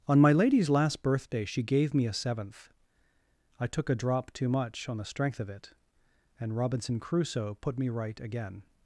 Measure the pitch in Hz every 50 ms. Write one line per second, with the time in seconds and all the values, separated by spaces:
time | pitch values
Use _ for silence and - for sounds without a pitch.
0 | _ - 143 143 143 147 147 160 208 269 277 247 180 147 143 143 156 151 - -
1 | - 135 135 131 - _ 127 117 104 - - 131 117 110 135 139 151 147 147 139
2 | 123 113 104 - - 127 120 110 104 98 - - - - _ _ _ _ _ _
3 | _ _ _ _ _ _ _ _ _ _ _ _ 123 117 - 160 151 - 131 113
4 | 123 123 127 131 127 - _ - 135 123 123 135 127 117 - - - - 120 107
5 | 101 - - - 139 139 120 - 110 98 98 98 - - _ _ _ _ _ _
6 | _ _ _ _ _ _ _ _ 117 110 110 117 123 123 127 117 - - 120 113
7 | - - 170 175 165 - - 127 107 104 104 _ - 147 127 127 135 123 117 117
8 | 113 110 110 - 120 110 110 120 110 95 95 101 95 _ _ _ _